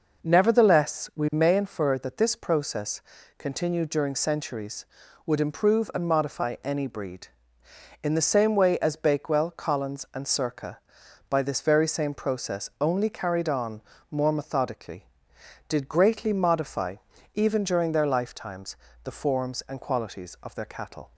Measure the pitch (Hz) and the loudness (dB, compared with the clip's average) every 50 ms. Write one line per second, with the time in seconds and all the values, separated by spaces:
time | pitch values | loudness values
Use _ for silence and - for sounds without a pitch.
0 | _ _ _ _ - 165 165 175 190 220 214 240 226 202 175 151 147 - - - | _ _ _ _ 0 4 4 6 6 6 6 6 8 8 8 6 4 2 -6 -12
1 | - - _ 156 151 151 - 156 160 170 185 202 202 - - - 156 143 135 131 | -12 -12 _ -2 -2 0 2 4 4 4 4 2 0 -4 -4 -2 0 0 0 0
2 | - 139 - - 220 226 - _ - - 170 151 143 - - 110 104 - - - | -2 -8 -2 0 0 0 0 _ -2 0 0 0 0 -2 -6 -6 -6 -6 -10 -10
3 | _ - - - - _ _ _ - 143 135 - 180 175 175 170 165 151 - 151 | _ -20 -20 -20 -20 _ _ _ -8 -6 -4 -2 -2 -2 0 -2 -2 -2 0 -2
4 | 147 139 139 - - 156 151 151 147 - 131 113 104 107 - - - _ _ - | 0 0 -2 -2 -2 -2 -2 -2 -4 -6 -8 -8 -8 -8 -10 -14 -16 _ _ -20
5 | - - - _ _ - 156 143 151 151 - - - 208 220 226 220 - - - | -20 -20 -20 _ _ -2 0 2 0 -2 -2 2 4 4 4 4 0 -2 -4 -4
6 | 175 170 160 156 151 143 - - 165 120 120 - - 139 143 143 139 127 - 110 | 0 2 2 2 0 -2 -4 -4 -4 -4 -4 -4 -4 -4 -2 -2 -2 -4 -6 -8
7 | 101 92 90 90 - - _ _ _ _ _ _ _ - - - - - - _ | -8 -8 -10 -14 -16 -20 _ _ _ _ _ _ _ -20 -20 -20 -20 -20 -20 _
8 | - 151 156 160 156 - - 208 214 220 220 202 190 180 180 - - 156 147 - | -2 0 0 0 0 2 2 4 4 4 4 4 4 4 2 2 0 -2 -2 2
9 | - 156 143 143 - - 156 147 160 170 _ - - - 147 139 139 139 139 135 | 2 2 2 2 0 0 0 0 0 -2 _ -6 -2 -2 0 0 0 -4 -6 -8
10 | - _ - 135 139 - - - 131 120 - - - 92 - - _ _ _ - | -12 _ -10 -8 -4 -4 -2 -2 -2 -4 -4 -8 -12 -12 -12 -14 _ _ _ -20
11 | - - - _ _ _ 139 139 135 135 135 - - 156 151 151 160 156 - - | -20 -20 -20 _ _ _ 0 0 0 0 -4 -2 2 4 4 4 4 2 0 -2
12 | 151 147 143 - - 147 131 123 - - 104 101 - - _ _ 147 160 180 196 | -2 -4 -4 -4 -4 -4 -4 -2 -4 -6 -6 -8 -8 -12 _ _ -2 0 0 0
13 | 208 220 214 - - 175 175 170 170 160 143 131 120 113 110 104 _ _ - - | -2 -2 -4 -4 -2 0 0 0 0 0 -2 -2 -2 -4 -6 -10 _ _ -20 -20
14 | _ _ 147 147 147 151 156 151 - - - 139 127 113 107 _ - - 82 95 | _ _ -2 0 2 2 2 0 -4 -2 0 0 0 0 -4 _ -12 -14 -14 -14
15 | _ _ _ _ _ _ _ - - - - - _ _ - 151 135 - - 165 | _ _ _ _ _ _ _ -20 -20 -20 -20 -20 _ _ -2 -2 -2 0 4 4
16 | 185 220 220 - - 220 208 190 185 175 170 156 151 - - 117 95 90 95 - | 4 4 4 2 -2 -2 0 2 2 2 2 0 -2 -6 -4 -4 -4 -4 -6 -10
17 | _ _ _ - - _ _ 208 214 214 214 214 202 175 185 175 170 165 156 156 | _ _ _ -20 -20 _ _ 0 0 2 0 0 0 0 0 0 0 2 2 2
18 | 151 147 135 123 123 - - - - 107 95 95 98 - - _ - - - - | 2 2 2 0 -2 -4 -12 -14 -12 -12 -12 -12 -14 -16 -16 _ -20 -20 -20 -12
19 | - 127 - - - 147 135 127 127 127 127 - - - 135 131 - - 135 123 | -12 -12 -12 -4 -2 0 0 0 -2 -4 -8 -10 -10 -10 -12 -12 -4 -2 -2 -2
20 | 113 101 - 101 90 87 - _ - - - - 110 - - - 107 - - 78 | -2 -4 -8 -12 -12 -12 -14 _ -16 -12 -10 -10 -10 -10 -10 -12 -12 -10 -12 -16
21 | 67 - _ | -16 -16 _